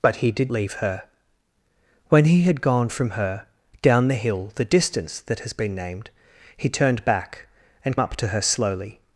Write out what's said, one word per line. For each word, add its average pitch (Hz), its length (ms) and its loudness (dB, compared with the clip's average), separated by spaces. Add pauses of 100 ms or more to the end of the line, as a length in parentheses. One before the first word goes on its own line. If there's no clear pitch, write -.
But 120 160 2
he 120 140 2
did 131 200 -2
leave 107 240 -2
her. 95 280 -4 (1040)
When 151 180 6
he 175 160 6
had 170 180 2
gone 123 280 2
from 120 220 -4
her 98 360 -4 (360)
down 123 260 4
the 135 60 0
hill 104 420 -4
the 131 80 -2
distance 117 560 0
that - 200 -6
has - 120 -12
been 104 220 -4
named, 90 360 -10 (460)
he 139 120 -4
turned 127 360 0
back, - 420 -2 (360)
and 135 160 -2
up 117 160 -2
to 117 120 -4
her 101 140 -2
slowly. 101 600 -4 (140)